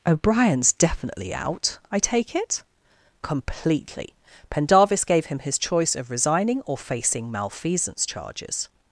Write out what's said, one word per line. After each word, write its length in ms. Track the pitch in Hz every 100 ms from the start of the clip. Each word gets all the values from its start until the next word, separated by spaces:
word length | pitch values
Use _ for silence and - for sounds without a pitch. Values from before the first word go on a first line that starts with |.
| -
"O'Brien's 640 | 156 208 220 240 131 123
definitely 600 | - 170 - 131 - 92
out, 460 | - 139 170 - - _
I 80 | 202
take 360 | - 240 233
it?" 280 | 339 453 - _ _ _ _ _ _
"Completely. 920 | - 143 - - 160 156 - - - _ _ - -
Pendarvis 560 | - 147 190 202 196
gave 220 | - 170 -
him 140 | 139
his 180 | 139 -
choice 360 | - 170 165
of 160 | - 123
resigning 520 | 123 151 165 214 262 -
or 120 | 139
facing 520 | - 120 - 123 117
malfeasance 760 | 107 101 - 165 175 - -
charges." 680 | - - - - - - - _ _